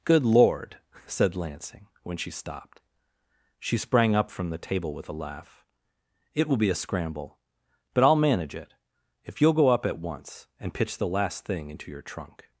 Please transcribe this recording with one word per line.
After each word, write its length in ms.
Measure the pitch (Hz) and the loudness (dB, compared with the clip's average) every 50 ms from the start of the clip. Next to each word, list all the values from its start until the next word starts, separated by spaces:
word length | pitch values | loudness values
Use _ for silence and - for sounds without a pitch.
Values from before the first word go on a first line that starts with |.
| _ | _
"Good 220 | - 165 160 135 | 4 4 4 6
Lord" 520 | 113 110 120 120 101 78 69 - - - - _ _ _ - - | 6 8 8 8 6 4 -4 -8 -14 -18 -20 _ _ _ -20 -16
said 300 | - - - 98 92 87 | -14 0 2 2 2 2
Lansing, 520 | 92 87 78 71 73 - - - - 104 _ _ _ | -2 -6 -6 -8 -10 -14 -16 -18 -20 -20 _ _ _
when 160 | _ 87 87 | _ -10 -8
she 140 | 85 - - | -8 -8 -10
stopped. 500 | 82 - - - 76 73 - _ _ - _ _ _ _ _ _ _ _ _ _ _ _ _ _ _ _ | -10 -10 -10 -10 -10 -10 -14 _ _ -20 _ _ _ _ _ _ _ _ _ _ _ _ _ _ _ _
She 180 | - - 120 | -4 -4 -4
sprang 380 | 110 - _ - 120 113 110 104 | -4 -2 _ 2 4 4 4 4
up 160 | 104 107 - | 2 0 -2
from 180 | - - 92 85 | -6 -6 -6 -6
the 80 | 82 | -6
table 380 | 82 - - 98 95 85 78 73 | -8 -6 -4 -4 -4 -4 -4 -8
with 120 | 73 - | -8 -10
a 60 | - 78 | -10 -8
laugh. 500 | 78 78 73 73 73 - _ - _ _ _ _ _ _ _ _ _ _ _ _ _ _ _ _ | -8 -8 -8 -10 -14 -16 _ -20 _ _ _ _ _ _ _ _ _ _ _ _ _ _ _ _
"It 140 | 151 156 | -4 0
will 100 | 151 139 | 0 2
be 120 | 110 107 98 | 2 2 0
a 60 | 87 | 0
scramble; 640 | - - - - 90 85 80 76 76 73 69 _ _ _ _ _ _ _ _ _ _ _ _ _ | -2 -4 -4 -2 -2 -2 -4 -6 -8 -10 -10 _ _ _ _ _ _ _ _ _ _ _ _ _
but 100 | 123 123 | 4 6
I'll 120 | 139 156 | 6 6
manage 400 | 151 151 151 123 92 80 71 - | 6 4 2 2 0 0 -6 -8
it, 180 | 85 80 _ _ _ _ _ _ _ _ _ _ _ _ | -12 -12 _ _ _ _ _ _ _ _ _ _ _ _
if 180 | - - - | -16 -2 2
you'll 120 | 143 160 156 | 2 2 4
go 140 | 156 151 | 4 4
up 180 | 131 123 117 - | 4 4 2 0
at 140 | 98 82 82 | -4 -4 -4
once 480 | 85 85 78 73 80 - - - - _ _ _ | -6 -8 -8 -8 -12 -18 -20 -20 -20 _ _ _
and 140 | 110 90 - | -8 -8 -2
pitch 240 | - 113 - - | -2 -4 -4 -2
the 100 | - 104 | -4 -2
last 380 | 90 90 98 101 95 - - _ | 0 0 0 0 -2 -4 -8 _
thing 240 | - 98 85 73 73 | -4 -4 -4 -4 -8
into 220 | 76 71 - - | -12 -12 -12 -12
your 100 | 73 71 | -12 -12
trunk." 480 | - - - 80 76 - - - - _ _ _ | -12 -12 -12 -12 -12 -12 -16 -20 -20 _ _ _